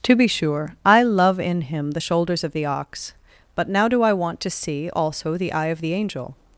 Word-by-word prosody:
To 250 - +6
be 250 0 +5
sure, 155 -6 -2
I 215 +4 +8
love 190 -5 +3
in 175 0 -2
him 150 -1 -5
the 165 +2 -5
shoulders 170 0 -1
of 155 - -5
the 155 -1 -3
ox: 140 -1 -6 0.4
but - - -1
now 200 +4 +2
do 245 -1 +2
I 220 -2 +4
want 175 -3 -3
to 190 - -4
see 155 -1 -5
also 160 0 -3
the 180 -1 -4
eye 155 0 -2
of 165 0 -4
the 165 +1 -3
angel. 155 -10 -5
170 Hz, 230 wpm, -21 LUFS, 155-195 Hz, 0.4 s, I